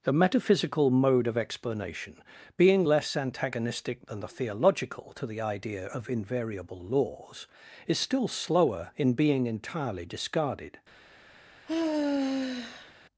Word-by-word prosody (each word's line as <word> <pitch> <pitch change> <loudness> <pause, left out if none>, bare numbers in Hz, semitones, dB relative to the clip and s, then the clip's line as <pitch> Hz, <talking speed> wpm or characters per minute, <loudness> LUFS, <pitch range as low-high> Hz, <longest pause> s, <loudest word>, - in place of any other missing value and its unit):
The - - +2
metaphysical 175 - +4
mode 130 -1 +4
of 120 0 -2
explanation, 110 -2 -5 0.3
being 190 +1 +7
less 150 -1 +3
antagonistic 125 -2 -4
than 105 -3 -10
the 105 - -9
theological 130 - 0
to 135 - -6
the 110 -1 -7
idea 105 -2 -5
of 120 -4 -8
invariable 105 -6 -5
laws, 135 +10 -3 0.4
is - - +1
still 260 -4 +1
slower 175 -2 +1
in 130 -4 +3
being 140 -2 +3
entirely 110 -3 -5
discarded. - - -4
125 Hz, 110 wpm, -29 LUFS, 110-150 Hz, 0.4 s, being